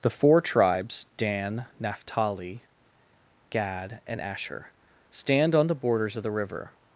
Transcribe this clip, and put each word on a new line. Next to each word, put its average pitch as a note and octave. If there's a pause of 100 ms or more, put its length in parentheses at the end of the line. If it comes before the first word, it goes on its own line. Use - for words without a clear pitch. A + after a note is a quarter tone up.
The B2+
four D3+
tribes, F#2+ (120)
Dan, G#2 (140)
Naphtali, G#2 (880)
Gad G2
and -
Asher, - (440)
stand D3+
on D#3
the E3
borders A2+
of G#2+
the A2
river. G#2 (220)